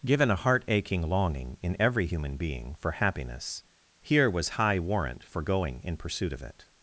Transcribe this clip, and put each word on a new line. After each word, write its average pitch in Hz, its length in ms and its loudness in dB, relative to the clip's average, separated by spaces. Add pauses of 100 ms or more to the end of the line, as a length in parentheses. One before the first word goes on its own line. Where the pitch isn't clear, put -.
Given 135 280 4
a 98 40 6
heart 127 320 2
aching 98 360 2
longing 80 580 0
in 90 180 -2
every 113 280 4
human 76 320 -4
being 69 420 -6
for 78 140 -2
happiness, 69 720 -4 (360)
here 143 300 4
was 87 280 -2
high 104 200 2
warrant 85 460 -2
for 85 180 -6
going 80 400 -2
in 82 140 -4
pursuit 87 340 -4
of 67 100 -8
it. - 280 -14 (140)